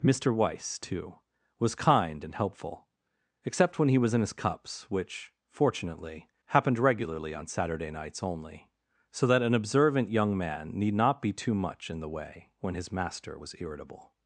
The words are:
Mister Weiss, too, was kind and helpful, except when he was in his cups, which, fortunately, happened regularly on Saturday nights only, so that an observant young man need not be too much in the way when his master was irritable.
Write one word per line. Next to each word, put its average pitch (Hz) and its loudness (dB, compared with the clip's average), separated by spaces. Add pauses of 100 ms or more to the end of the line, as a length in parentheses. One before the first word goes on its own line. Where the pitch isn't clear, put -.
Mister 127 4
Weiss, - 0
too, 87 -8 (400)
was 117 2
kind 82 4
and 78 -10
helpful, - -6 (560)
except 175 2
when 147 6
he 131 6
was 120 4
in 117 4
his 104 0
cups, - -6
which, - -4 (120)
fortunately, 82 -4 (220)
happened 135 4
regularly 80 0
on 76 -10
Saturday 82 -4
nights 76 -8
only, 82 -8 (420)
so - 0
that 123 6
an 120 4
observant 131 2
young 104 2
man 78 -4
need 104 0
not 120 2
be 104 -2
too 117 -2
much 95 -4
in 82 -6
the 80 -8
way 78 -10 (120)
when 90 -4
his 87 -8
master 85 -6
was 73 -14
irritable. 73 -12 (140)